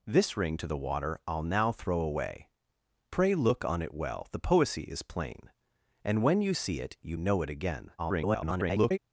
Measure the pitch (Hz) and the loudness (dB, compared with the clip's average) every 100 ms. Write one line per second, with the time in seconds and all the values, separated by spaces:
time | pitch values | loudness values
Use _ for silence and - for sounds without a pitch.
0 | - 135 202 - 85 80 76 73 67 71 | 4 2 4 0 0 0 -2 -2 0 -2
1 | 73 80 - 80 80 98 113 113 - 85 | -2 -4 -4 -2 0 2 0 0 0 0
2 | 80 73 52 50 - _ _ _ _ _ | 0 -2 -4 -8 -18 _ _ _ _ _
3 | _ - 190 185 117 123 67 85 82 76 | _ 0 2 4 2 2 0 -2 -4 -4
4 | 73 50 - - - 180 139 - - - | -4 -6 -6 -6 2 4 4 0 -8 -10
5 | - - - - - _ _ _ _ _ | -6 -6 -4 -8 -18 _ _ _ _ _
6 | - 107 123 196 196 180 - 73 64 - | 0 2 4 4 2 -2 -2 -4 -6 -10
7 | - 82 90 98 73 73 90 73 50 - | -6 -2 2 2 0 -2 -4 -4 -10 -6
8 | 82 90 95 107 80 92 90 98 110 190 | -2 0 0 0 -2 -2 0 2 2 0
9 | _ | _